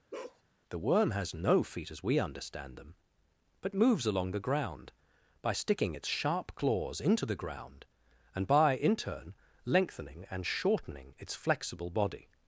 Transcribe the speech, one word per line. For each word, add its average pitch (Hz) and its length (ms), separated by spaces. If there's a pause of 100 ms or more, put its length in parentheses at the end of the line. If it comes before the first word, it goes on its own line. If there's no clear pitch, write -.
(680)
"The 87 100
worm 147 320
has 98 220
no 117 280
feet - 300
as 76 100
we 139 160
understand 69 580
them, 73 200 (680)
but - 120
moves 196 320
along 92 260
the 101 80
ground 98 520 (500)
by 113 100
sticking 98 420
its 69 160
sharp - 480
claws 92 460
into 190 240
the 107 100
ground 69 500 (480)
and 95 140
by 143 300
in 208 180
turn 78 380 (320)
lengthening 92 680
and 92 140
shortening 71 720
its - 180
flexible 90 540
body. 98 400 (180)